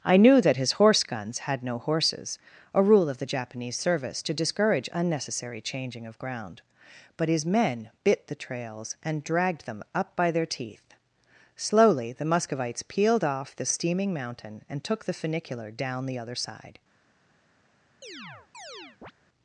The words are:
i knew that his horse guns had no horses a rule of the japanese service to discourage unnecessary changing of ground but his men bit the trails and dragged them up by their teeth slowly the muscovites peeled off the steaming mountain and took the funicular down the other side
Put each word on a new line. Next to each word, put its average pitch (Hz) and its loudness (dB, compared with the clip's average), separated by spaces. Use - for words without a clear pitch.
i 180 6
knew 247 10
that 147 4
his 131 -2
horse 208 6
guns 110 -8
had 135 -4
no 123 -4
horses - -2
a 196 4
rule 196 6
of 135 -4
the 139 -4
japanese 123 -6
service 143 -2
to 160 -4
discourage 165 0
unnecessary 127 -4
changing 120 -8
of 113 -14
ground 113 -10
but 160 0
his 160 2
men 156 0
bit - 2
the 143 -6
trails 113 -10
and 156 -4
dragged 175 0
them 107 -10
up - -4
by 175 2
their 165 -2
teeth - -10
slowly 175 4
the 147 -6
muscovites 135 -2
peeled 214 2
off 139 -4
the 131 -6
steaming 185 -2
mountain 120 -10
and 143 -8
took 220 -4
the 180 -4
funicular 135 -6
down 131 -6
the 131 -6
other 117 -10
side - -12